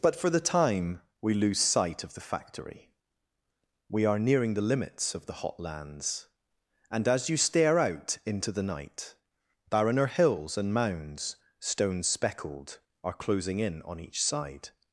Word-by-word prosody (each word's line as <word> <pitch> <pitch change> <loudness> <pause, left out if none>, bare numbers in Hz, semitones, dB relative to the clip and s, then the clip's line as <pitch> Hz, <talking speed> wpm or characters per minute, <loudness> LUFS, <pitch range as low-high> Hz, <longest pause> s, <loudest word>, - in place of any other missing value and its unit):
But 170 -2 +5
for 180 - +1
the 170 -1 +3
time 100 - +2 0.2
we 110 0 +1
lose 105 -1 +2
sight - - +3
of - - -14
the - - -13
factory. - - -9 1.0
We 110 +1 0
are 105 -1 +4
nearing 115 -1 +3
the 105 0 0
limits 130 -1 0
of - - -11
the - - -10
hot - - -6
lands, 75 -3 -6 0.6
and 110 +1 -1
as 125 +2 +3
you 160 - +1
stare 160 +2 +5
out 165 - 0
into 105 0 -2
the 100 0 -3
night, 85 -8 -8 0.5
barrener 115 +6 +3
hills 80 - +2
and 100 0 -1
mounds, 85 -11 -2 0.2
stone 95 -3 0
speckled, 70 -4 -2 0.2
are - - -4
closing 95 -1 -2
in 95 -8 -3
on 85 -1 -11
each 85 - -3
side. 70 -2 -2
105 Hz, 155 wpm, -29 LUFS, 85-125 Hz, 1.0 s, But